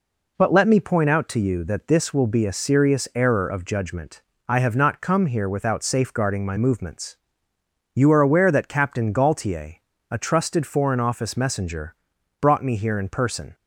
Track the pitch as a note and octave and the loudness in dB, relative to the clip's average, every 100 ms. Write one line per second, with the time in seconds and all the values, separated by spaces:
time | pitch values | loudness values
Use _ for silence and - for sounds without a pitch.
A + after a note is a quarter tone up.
0 | _ _ _ - F#3 F#3 G3+ G#3+ - E3+ | _ _ _ 0 4 4 6 2 2 0
1 | D3 D#3 - A#2+ G2 F2+ E2 G2+ - D#3+ | 2 0 0 -2 -2 -2 -4 -6 0 0
2 | - C#3+ A#2+ A#2 G#2 - - C#3 C#3+ C3+ | 2 -2 0 0 -2 -4 0 2 4 2
3 | - A#2+ B2+ A2 F2+ F#2+ F2+ G#2 F2+ F2 | -4 -2 0 2 -2 -6 -4 -4 -4 -8
4 | D2+ - _ _ - B2+ B2+ A2+ C#3+ - | -12 -20 _ _ -4 0 0 2 0 0
5 | - F#3+ F3 A#2+ G2 G2 A2+ G2+ - C3+ | -2 0 2 0 -2 -2 -2 -4 -2 -2
6 | B2+ - G#2 G2 G2 G2 B2 A#2+ F2 - | -2 0 0 0 -2 0 0 0 -6 -12
7 | - - _ _ _ _ _ _ _ - | -16 -16 _ _ _ _ _ _ _ 2
8 | C#3+ D3+ C#3 E3 F#3+ C#3 - C#3+ C#3+ B2+ | 4 6 4 4 4 2 0 -2 -2 -2
9 | A2 G2+ C#3+ D#3+ G#2 E2 D2+ D#2+ _ _ | -2 0 0 0 -4 -6 -8 -16 _ _
10 | _ A2+ - D#3+ - E3+ C#3 D3 C#3 B2+ | _ -8 -2 -2 0 -4 -2 -2 0 0
11 | A#2+ A#2+ A2+ - B2+ - F2+ E2 D2+ _ | -2 -2 -6 -4 -4 -4 -6 -8 -10 _
12 | _ _ _ _ C#3+ D3 C3+ A2 A2 G#2 | _ _ _ _ 2 2 0 -4 -2 -4
13 | F#2+ - A#2+ - C2+ - | -4 -4 -4 -6 -12 -18